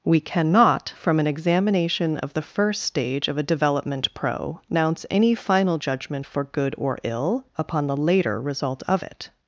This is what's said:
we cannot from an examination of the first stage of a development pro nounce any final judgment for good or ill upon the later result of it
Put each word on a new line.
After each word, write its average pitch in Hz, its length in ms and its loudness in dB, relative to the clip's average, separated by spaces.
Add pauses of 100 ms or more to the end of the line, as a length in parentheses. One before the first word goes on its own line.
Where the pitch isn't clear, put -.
we 165 160 4
cannot 165 760 2
from 160 220 2
an 151 80 2
examination 170 880 0
of - 160 -6
the 160 80 -2
first 208 400 -2
stage 131 460 -2
of 143 100 -2
a 147 60 -2
development 143 680 0
pro - 560 -4
nounce 165 420 0
any 226 240 4
final 190 420 2
judgment 139 520 -4
for 139 200 -4
good 139 320 -2
or 131 260 -2
ill 147 420 -2 (120)
upon 156 300 -2
the 139 100 -2
later 147 440 2
result 135 460 -4
of 190 180 0
it - 280 -14 (180)